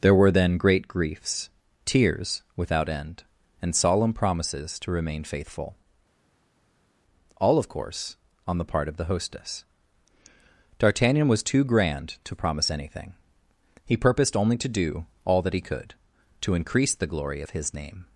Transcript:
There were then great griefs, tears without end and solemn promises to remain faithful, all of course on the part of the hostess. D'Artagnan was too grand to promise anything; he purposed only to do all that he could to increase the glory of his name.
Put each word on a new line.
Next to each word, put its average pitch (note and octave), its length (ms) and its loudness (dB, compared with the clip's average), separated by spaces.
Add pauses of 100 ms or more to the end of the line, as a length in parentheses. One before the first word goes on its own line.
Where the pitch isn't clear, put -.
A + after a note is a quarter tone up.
There G2 140 8
were G2 160 8
then F2+ 260 4
great F#2+ 300 4
griefs, - 640 -6 (340)
tears - 580 0 (120)
without E2 340 -2
end D2+ 340 -10 (400)
and F2 120 -4
solemn G#2 360 2
promises E2 680 -6
to - 100 -10
remain D#2+ 340 -4
faithful, - 520 -10 (1600)
all C3+ 220 4
of - 100 -2
course - 480 -10 (300)
on F2 120 -2
the E2 60 -2
part D2+ 240 -2
of D2+ 80 -10
the E2+ 80 -4
hostess. - 600 -6 (1120)
D'Artagnan B2+ 500 4
was A2 140 4
too C#3 220 2
grand F2+ 600 0
to - 180 -10
promise D#2 260 -2
anything; D#2 440 -8 (720)
he A#2 120 0
purposed B2+ 380 2
only A2 220 2
to B2 120 -4
do E2+ 380 -2 (180)
all F#2 180 4
that F2+ 120 -2
he F2+ 60 -2
could - 340 -8 (460)
to F#2+ 140 0
increase B2+ 420 0
the D#2+ 160 -4
glory C#2+ 300 -6
of D2 100 -12
his D#2 240 -6
name. D2 300 -14 (100)